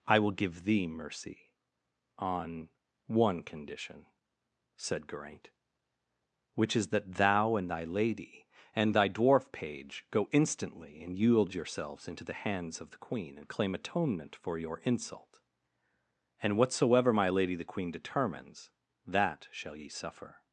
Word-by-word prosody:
'I 110 -1 +8
will 105 -1 +2
give 90 -3 -3
thee 105 -3 +2
mercy 80 0 -11 0.6
on 85 -3 -5 0.4
one 110 -7 +3
condition,' 75 -3 -12 0.7
said - - -5
Geraint, - - -13 1.0
'which 110 +2 +2
is 110 -5 +2
that 105 -2 -2
thou 100 +4 +5
and 90 -4 -2
thy 80 -1 -4
lady 105 +6 -3 0.3
and 110 -1 +3
thy 100 -2 +7
dwarf 130 +5 +5
page 70 -2 -10
go 105 -2 +1
instantly 145 - 0
and 90 +2 -8
yield 105 -4 +5
yourselves 90 - -7
into - - -10
the - - -8
hands 90 -6 -5
of - - -14
the - - -19
queen, 70 - -7
and - - -19
claim 95 - -1
atonement 90 - -3
for 80 - -6
your 80 0 -7
insult. 120 -2 -3 1.0
And 105 0 +1
whatsoever 125 -1 +6
my 100 -4 +4
lady 95 -1 +2
the 85 - -7
queen 90 -4 -6
determines, - - -4 0.4
that - - +1
shall 75 - -9
ye 75 -2 -14
suffer. - - -11
100 Hz, 145 wpm, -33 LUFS, 85-110 Hz, 1.0 s, I